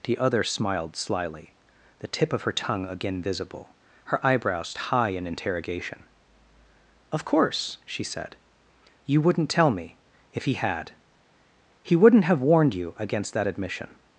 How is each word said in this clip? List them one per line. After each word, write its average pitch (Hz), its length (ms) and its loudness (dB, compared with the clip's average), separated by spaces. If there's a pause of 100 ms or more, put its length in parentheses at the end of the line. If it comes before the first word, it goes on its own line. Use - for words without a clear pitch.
The 117 140 -2
other 123 260 2
smiled 90 520 -4
slyly, 82 580 -6 (460)
the - 80 -12
tip - 260 -2
of 117 100 -6
her 107 80 0
tongue 95 360 -4
again 92 340 -6
visible, 92 540 -8 (300)
her - 200 -2
eyebrows 107 500 0
high 120 340 -2
in 90 180 -4
interrogation. 87 800 -6 (1040)
"Of 156 140 -4
course," - 600 0
she - 180 -8
said; - 320 -10 (720)
"you 143 160 2
wouldn't 165 280 2
tell 160 220 4
me 85 260 -6 (360)
if - 120 -8
he 135 80 0
had. 87 380 -4 (920)
He - 140 2
wouldn't 208 300 8
have 156 160 2
warned 151 320 6
you 87 240 -6
against 107 360 -4
that 104 140 0
admission." 95 500 -6 (220)